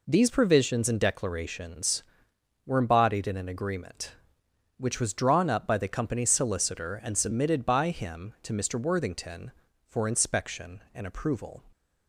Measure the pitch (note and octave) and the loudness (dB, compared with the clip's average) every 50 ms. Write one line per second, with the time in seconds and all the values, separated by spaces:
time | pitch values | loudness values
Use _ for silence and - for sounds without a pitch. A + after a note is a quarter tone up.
0 | _ - C3+ G3 B3 A#3 - - B3 F#3 D#3+ C#3 B2+ - B2+ A#2 A2+ A#2+ A#2 G#2 | _ 2 4 4 4 6 6 4 6 8 6 6 6 4 0 0 2 0 2 4
1 | A2 G2 - - - F#2+ E2+ E2 E2 E2 - - F2 E2+ E2 D#2 - - - - | 2 2 2 0 -6 -4 -4 -4 -6 -8 -8 -10 -12 -12 -10 -4 -2 -2 -2 -2
2 | - _ _ _ _ _ _ _ _ _ _ _ _ - C3 C3 B2+ A2+ B2 A#2 | -6 _ _ _ _ _ _ _ _ _ _ _ _ 0 0 0 4 6 6 6
3 | A#2 A2 G#2 G2+ G2 G#2+ F#2+ F#2+ F#2 F#2 F2+ G2 G2+ G2 G2 F2+ - - - _ | 6 6 2 0 -2 -4 -4 -4 -6 -8 -6 -4 -4 -4 -4 -6 -8 -14 -14 _
4 | - - - - _ _ _ _ _ _ _ _ _ _ _ - B2+ B2 - - | -14 -14 -14 -20 _ _ _ _ _ _ _ _ _ _ _ -6 -4 -4 -2 -2
5 | B2 G#2+ - - B2+ B2+ D3 F3 F#3 D#3 A#2 G#2 - - A2+ G2+ G2+ F#2+ - - | -2 -2 -2 0 2 4 4 4 4 2 0 0 0 0 0 0 0 -2 -2 -4
6 | A#2 - A2+ A#2+ B2 - - - C#3+ A2+ G2 F2+ - - - - E2 E2 G2 A2 | -2 -2 -2 -2 2 2 2 2 2 0 0 -2 -2 -4 -4 -6 -8 -8 -8 -8
7 | - A#2+ G#2 - - A2+ A2+ A#2 C#3+ D#3 D#3+ C3+ A#2 - B2 C3 D#3 F3 E3 - | -8 -4 -2 -2 -2 0 0 0 2 2 2 0 2 2 2 2 2 0 -4 -6
8 | G#2+ E2+ D#2+ D#2+ F2+ G#2+ - _ - - A2+ G2+ F#2+ - - A#2+ A#2 D#3+ F3+ F3 | -8 -8 -8 -10 -12 -14 -14 _ -8 -4 -4 -2 -2 -2 -2 -2 -2 0 0 0
9 | D3 G2 F2 - - F2 E2+ F2 - B2+ - _ _ _ _ _ _ _ - A#2+ | 0 -2 -4 -6 -10 -12 -12 -12 -14 -16 -18 _ _ _ _ _ _ _ -2 0
10 | G#2+ G#2+ A#2 - - - - G#2 - - - - F2 F2 F2+ G#2 - _ _ A#2+ | 0 0 2 0 0 0 0 -2 -2 -4 -12 -12 -12 -14 -14 -16 -18 _ _ -10
11 | G#2 F2+ - - - D#3 C#3 G2+ F#2+ D#2+ - - - - _ _ _ _ _ _ | -10 -8 -8 -4 -2 -2 -2 -2 -6 -12 -14 -18 -20 -20 _ _ _ _ _ _
12 | _ | _